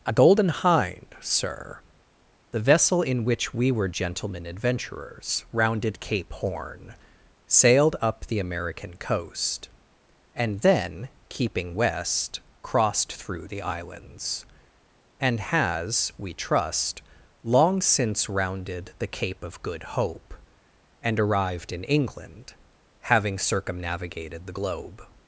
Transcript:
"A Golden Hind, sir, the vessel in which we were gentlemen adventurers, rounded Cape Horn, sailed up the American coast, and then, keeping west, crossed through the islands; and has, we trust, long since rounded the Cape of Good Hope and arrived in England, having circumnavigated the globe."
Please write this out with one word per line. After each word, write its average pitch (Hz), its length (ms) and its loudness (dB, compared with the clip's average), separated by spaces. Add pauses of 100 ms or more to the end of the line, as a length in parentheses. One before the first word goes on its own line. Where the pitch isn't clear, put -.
"A 120 100 -2
Golden 185 360 8
Hind, 147 680 2
sir, - 640 -4 (680)
the 113 100 -2
vessel 165 440 4
in 127 200 0
which 117 300 0
we 123 180 2
were 110 160 0
gentlemen 87 600 -4
adventurers, - 1040 -4
rounded 113 460 2
Cape - 340 -2
Horn, 90 640 -6 (500)
sailed 135 560 6
up - 240 0
the 107 140 -2
American 87 580 -6
coast, - 720 -4 (640)
and 110 280 -2
then, 101 480 2 (200)
keeping 90 460 -2
west, 87 680 -2 (220)
crossed - 500 2
through - 340 -8
the 101 140 -8
islands; 87 880 -8 (720)
and 123 200 2
has, 101 800 0
we 95 160 -8
trust, - 720 -2 (400)
long 147 360 4
since - 480 2
rounded 95 680 -4
the 113 80 -2
Cape - 380 -6
of 87 180 -12
Good 85 220 -8
Hope - 500 -4 (680)
and 113 200 0
arrived 98 520 0
in 90 120 -6
England, 123 720 -2 (460)
having 104 360 4
circumnavigated 87 1080 -4
the 92 60 -10
globe." 92 520 -6 (240)